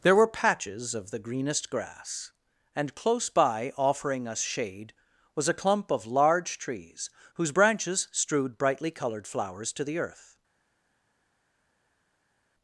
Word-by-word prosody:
There 185 +2 +8
were 220 +2 +9
patches 120 - 0
of 105 -2 -8
the 120 - -5
greenest 135 +7 -2
grass, - - -6 0.4
and 145 -2 -3
close 230 0 +1
by, 135 -7 +3
offering 135 -2 0
us 110 -1 -3
shade, 105 +4 -4 0.4
was 155 +1 +1
a 170 - +4
clump 200 +2 +1
of 110 - -1
large 155 +8 +4
trees 85 -8 -8 0.2
whose 170 -3 0
branches 195 0 +4
strewed 135 -6 0
brightly 140 +4 +1
coloured 110 -9 -6
flowers 105 +4 -4
to 145 - -4
the 150 +4 -4
earth. - - -7
140 Hz, 135 wpm, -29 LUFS, 115-170 Hz, 0.4 s, were